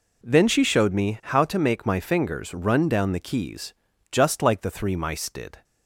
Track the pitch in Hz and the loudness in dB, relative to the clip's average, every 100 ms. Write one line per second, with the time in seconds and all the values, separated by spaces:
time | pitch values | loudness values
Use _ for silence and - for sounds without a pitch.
0 | _ _ 117 151 220 - 269 - 107 98 | _ _ 2 4 4 2 2 2 2 2
1 | 101 107 - 131 156 196 139 117 113 92 | -2 -4 -2 0 0 0 0 0 0 -2
2 | - 175 110 71 - 87 95 127 165 107 | 0 -2 0 -4 -8 -4 0 2 2 0
3 | 98 90 - 131 73 52 - _ _ _ | 0 -2 -4 -6 -6 -10 -16 _ _ _
4 | _ - 147 - 135 104 95 - 101 90 | _ 2 2 2 0 0 -4 -4 -4 -2
5 | 78 78 - 67 53 - _ _ | -4 -6 -10 -12 -14 -18 _ _